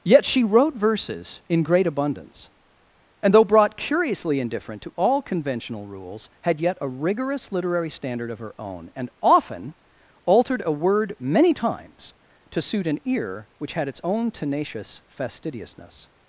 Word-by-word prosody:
Yet 265 +10 +8
she 260 - +4
wrote 235 +8 +5
verses 210 - -2
in 165 -1 +2
great 175 +4 +3
abundance; 145 -3 -4 0.7
and 200 +1 +5
though 220 - +11
brought 215 -1 +5
curiously 210 - -1
indifferent 115 -3 -7
to - - -13
all 255 +11 +2
conventional 130 - -6
rules, 100 +1 -13
had 170 -3 0
yet 175 +3 -1
a 140 - -5
rigorous 205 - -4
literary 175 -3 -2
standard 120 -5 -6
of 115 - -8
her 110 -2 -12
own, 95 -5 -12
and 125 -2 -7
often - - +3 0.5
altered 245 +7 +4
a - - +2
word 200 +7 0
many 285 - +4
times 230 -3 -6 0.4
to - - -2
suit 205 -4 -1
an 150 -2 -2
ear 115 - -4
which 150 - -8
had 155 -5 -3
its 135 - -10
own 220 +6 -1
tenacious 145 -8 -6
fastidiousness. - - -10
170 Hz, 155 wpm, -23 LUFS, 130-215 Hz, 0.7 s, though